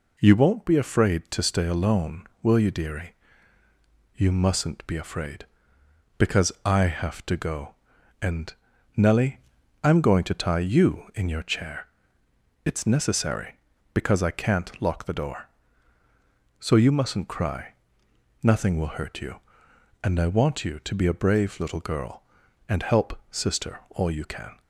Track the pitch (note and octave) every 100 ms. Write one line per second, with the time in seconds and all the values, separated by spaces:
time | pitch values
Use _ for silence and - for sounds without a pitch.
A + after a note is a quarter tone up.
0 | _ _ G#2 G#2 D3+ A3+ - D#3 B2 -
1 | G#2+ E2+ _ - - - E2+ F2 G2 G#2+
2 | D#2 D#2+ - _ A2 A2+ G#2 - D#2 D2+
3 | E2+ _ _ _ _ _ _ _ _ _
4 | _ - F#2+ F#2 F#2 - E2+ D2 - D#2+
5 | D#2 F2+ D2+ C#2 - _ _ _ _ _
6 | _ _ - G#2 F2+ - G2+ G2 F2+ -
7 | E2 - - F2 E2 D#2 C#2+ _ _ _
8 | _ _ F#2 E2 E2 - _ _ _ -
9 | G#2 A2 C3 - _ _ _ _ D3 E3
10 | C3 F#2+ E2+ - - E2+ F2+ C3+ E3 -
11 | - - F2 D#2+ - - E2 D2 - _
12 | _ _ _ _ _ _ - - A2 C#3
13 | - G2 D#2 G#1+ - _ _ _ _ -
14 | - G2 F2 - - F#2+ F2 - F#2 -
15 | - E2 C#2+ C2 - _ _ _ _ _
16 | _ _ _ _ _ _ - A#2 B2 C#3+
17 | C3 G2+ E2 - D#2+ C2+ - _ _ _
18 | _ _ _ _ A2+ A2 G2+ E2 D#2+ -
19 | D2+ - C#2 - _ _ _ _ _ _
20 | - F2 E2+ G2+ D3 C3+ F2 D2+ - G2
21 | F2 E2 F#2+ G#2+ G2+ - E2 E2+ - D2+
22 | A#1+ - _ _ _ _ - F#2 - A2+
23 | - - _ - - - - - _ -
24 | F2 D#2 D#2 - - -